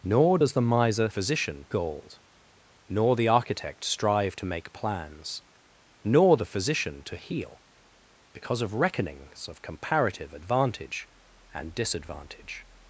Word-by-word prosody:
Nor 150 - +5
does 150 -5 +3
the 130 - +2
miser 115 -2 +3
physician 100 - -2
gold, 80 -3 -5 0.7
nor 115 +6 +3
the 115 -1 +3
architect 120 +1 +1
strive 105 -3 +1
to 95 - -7
make 85 -2 -7
plans, 80 -7 -7 0.6
nor 160 - +7
the - - -4
physician 95 - -2
to - - -10
heal, - - -8 0.7
because 120 - -5
of 105 -3 -3
reckonings 70 -8 -3
of - - -17
comparative - - -2
advantage 120 - -2 0.4
and 80 +1 -10
disadvantage. - - -6
105 Hz, 120 wpm, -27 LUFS, 85-120 Hz, 0.7 s, nor